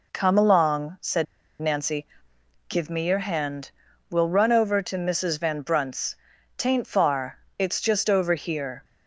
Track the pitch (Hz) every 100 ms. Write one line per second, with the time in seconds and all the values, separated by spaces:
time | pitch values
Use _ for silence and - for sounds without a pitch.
0 | _ - 190 196 214 185 156 147 147 185
1 | - 180 160 _ _ - 156 147 - 151
2 | - - _ _ _ _ _ 175 160 165
3 | 170 196 196 165 143 143 139 _ _ _
4 | _ 170 170 185 226 233 208 202 190 185
5 | 175 170 180 151 165 151 135 160 135 -
6 | - - _ _ _ - 247 254 202 202
7 | 160 139 127 - _ - 185 - - 208
8 | - 196 175 170 - 156 135 127 _ _